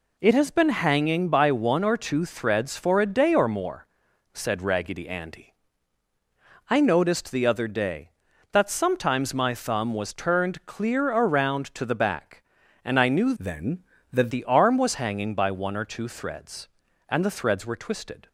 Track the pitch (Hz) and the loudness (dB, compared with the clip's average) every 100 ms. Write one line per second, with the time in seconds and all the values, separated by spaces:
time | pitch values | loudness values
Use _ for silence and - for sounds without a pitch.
0 | _ _ 196 240 285 - 320 226 170 143 | _ _ 4 4 2 2 2 2 2 2
1 | 151 165 180 147 147 127 117 143 208 226 | 2 0 2 4 4 2 0 0 0 -2
2 | - 143 175 - 120 107 135 - 175 190 | -2 -2 -2 -4 0 0 0 -4 0 2
3 | 208 196 311 330 123 104 90 65 - _ | 2 2 4 4 2 0 -6 -10 -18 _
4 | _ _ _ - - 95 95 92 87 90 | _ _ _ -8 -4 -2 0 0 -2 -10
5 | 85 90 82 - - _ _ _ _ _ | -8 -10 -10 -16 -20 _ _ _ _ _
6 | _ _ _ _ _ - _ 277 277 170 | _ _ _ _ _ -20 _ 4 6 6
7 | 175 170 - 131 120 113 113 104 98 78 | 4 0 -2 0 2 2 -2 -2 -2 -4
8 | 76 _ _ _ _ 202 202 - 339 370 | -12 _ _ _ _ 0 2 0 0 0
9 | 165 131 135 131 127 120 - 110 113 110 | 0 0 -2 -2 -2 -4 -4 -2 -2 -4
10 | 101 - 170 180 180 180 - - 214 254 | -6 -6 -2 0 -2 -6 -16 -6 -2 -2
11 | 285 226 226 143 135 139 139 - 123 113 | 0 0 2 2 0 -2 -8 -8 -4 0
12 | 110 80 _ - _ _ _ _ - 131 | 0 0 _ -20 _ _ _ _ 0 2
13 | 123 147 254 262 92 76 95 180 _ _ | 4 2 0 -2 -6 -6 -6 -6 _ _
14 | _ 123 120 123 - 135 208 254 254 - | _ 0 0 -2 2 4 6 4 0 -2
15 | 117 101 104 101 98 95 98 101 107 - | -4 -2 -2 0 0 0 -4 -4 -6 -8
16 | 117 - 92 76 - - - _ _ _ | -8 -8 -8 -10 -14 -18 -18 _ _ _
17 | _ 143 196 - 117 98 117 117 - 214 | _ -2 0 -2 0 0 -2 -10 -6 -8
18 | - - _ | -8 -16 _